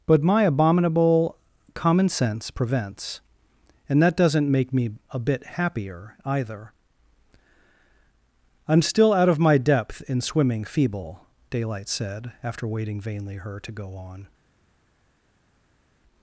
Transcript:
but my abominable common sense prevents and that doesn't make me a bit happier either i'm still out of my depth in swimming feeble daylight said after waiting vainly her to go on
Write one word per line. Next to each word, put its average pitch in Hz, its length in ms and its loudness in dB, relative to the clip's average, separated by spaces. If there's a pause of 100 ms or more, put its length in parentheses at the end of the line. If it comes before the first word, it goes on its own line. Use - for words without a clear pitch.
but 156 180 4
my 202 200 4
abominable 165 920 2 (360)
common 180 360 2
sense 110 420 -4
prevents 113 720 -6 (640)
and 143 140 4
that 170 140 4
doesn't 151 340 2
make 135 220 2
me 120 200 -2 (200)
a 127 80 -6
bit 123 260 -2
happier 104 800 -6
either 110 500 -6 (1900)
i'm 160 140 6
still 220 320 4
out 185 160 4
of 156 100 2
my 156 180 6
depth 127 500 0
in 127 140 -2
swimming 123 420 0
feeble 98 580 -4 (280)
daylight 110 380 -6
said 110 460 -8 (100)
after 117 240 -8
waiting 107 340 -6
vainly 101 360 -8
her 101 240 -12
to - 100 -14
go 98 240 -12
on 92 320 -16 (2000)